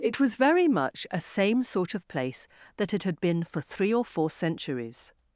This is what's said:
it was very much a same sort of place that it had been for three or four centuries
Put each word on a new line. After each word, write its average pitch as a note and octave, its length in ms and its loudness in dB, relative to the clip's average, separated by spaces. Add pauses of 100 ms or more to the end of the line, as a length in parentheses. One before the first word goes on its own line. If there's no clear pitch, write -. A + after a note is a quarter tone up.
it A3+ 180 0
was C4+ 140 4
very E4 340 4
much E3 440 0
a F3 100 -2
same G#3+ 400 2
sort F#3+ 320 -2
of F#3 140 -8
place C3 400 -6 (300)
that G3 140 -2
it - 120 -2
had F3+ 180 -2
been E3+ 220 2
for E3 180 -6
three G3+ 320 -2
or A#3+ 100 2
four D#3+ 280 -2
centuries C3+ 840 -6 (220)